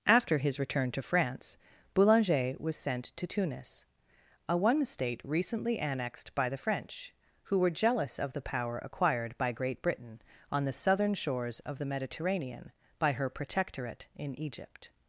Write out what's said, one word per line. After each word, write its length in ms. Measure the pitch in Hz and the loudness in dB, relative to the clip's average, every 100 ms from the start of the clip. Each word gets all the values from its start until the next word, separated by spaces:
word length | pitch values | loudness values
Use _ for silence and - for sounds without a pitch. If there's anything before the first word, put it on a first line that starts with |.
After 340 | - 233 - 147 | 6 4 6 2
his 200 | 143 135 | 2 0
return 320 | 135 143 127 | 0 0 0
to 100 | 135 | -2
France, 560 | - 180 127 131 - - - - _ | 0 0 0 -4 -8 -10 -16 -20 _
Boulanger 600 | - 202 226 196 143 127 135 | 6 8 8 6 4 2 -2
was 160 | 160 | -4
sent 300 | 156 143 123 123 - | -2 -2 -2 -4 -8
to 100 | - | -4
Tunis, 580 | - 180 131 - - - _ _ _ _ _ - | -2 -2 -4 -10 -16 -18 _ _ _ _ _ -2
a 100 | 175 | 2
one 280 | 208 302 | 4 4
State 360 | 277 - 123 120 | 0 0 -2 -4
recently 540 | - 156 175 226 233 240 | -2 0 0 -2 -2 -2
annexed 560 | 151 131 123 - - | -2 -2 -4 -6 -4
by 140 | - 127 | -2 0
the 80 | 135 | -2
French, 560 | - 170 - - - _ _ _ | -2 -2 -4 -12 -12 _ _ _
who 160 | - 196 | -2 2
were 100 | 180 | 2
jealous 480 | 160 220 247 139 - | 4 2 2 -2 -2
of 160 | 139 | -4
the 80 | 139 | -4
power 380 | - 131 120 120 | -4 -4 -2 -4
acquired 580 | - - 175 123 117 - | -8 0 2 2 -4 -2
by 140 | 123 | -4
Great 320 | 117 131 127 | 0 -4 -2
Britain 400 | 175 - 120 110 - - - | -2 -4 -8 -16 -20 -20 -4
on 120 | 143 | -2
the 100 | 139 | 0
southern 400 | - - 190 208 | 2 4 4 2
shores 460 | 202 - 127 120 - | 0 0 -2 -2 -6
of 180 | - 135 | -8 -6
the 60 | |
Mediterranean 880 | 139 139 131 - 170 190 131 123 131 _ _ _ | -4 -4 -4 -4 -2 -2 -4 -8 -14 _ _ _
by 140 | 151 | 0
her 160 | 127 131 | 2 -2
protectorate 800 | - 143 - 185 - 123 - - | -4 -2 -2 -2 -4 -8 -8 -16
in 240 | - 147 131 | -8 -8 -6
Egypt. 520 | 151 - - - - _ | -6 -8 -12 -16 -20 _